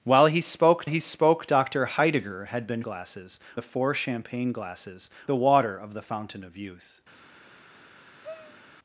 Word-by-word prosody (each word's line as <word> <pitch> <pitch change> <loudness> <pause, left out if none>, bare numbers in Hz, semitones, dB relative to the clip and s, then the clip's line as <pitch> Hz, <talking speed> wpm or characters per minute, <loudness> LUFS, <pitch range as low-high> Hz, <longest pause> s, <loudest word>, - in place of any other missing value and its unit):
While 130 +4 +7
he 160 +2 +2
spoke 165 0 +3
he 160 +2 -2
spoke 160 +1 +1
Doctor 135 -1 +1
Heidegger 120 -10 -1
had 120 -2 -6
been 115 -1 -5
glasses 95 -4 -11 0.2
the 120 - -8
four 130 +4 -2
champagne 125 -1 -4
glasses 95 -3 -11 0.2
the 140 - 0
water 135 -6 +3
of 105 0 -16
the 110 - -11
Fountain 105 -2 -10
of 90 +1 -21
Youth. 95 -3 -16
120 Hz, 140 wpm, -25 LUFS, 100-140 Hz, 0.2 s, While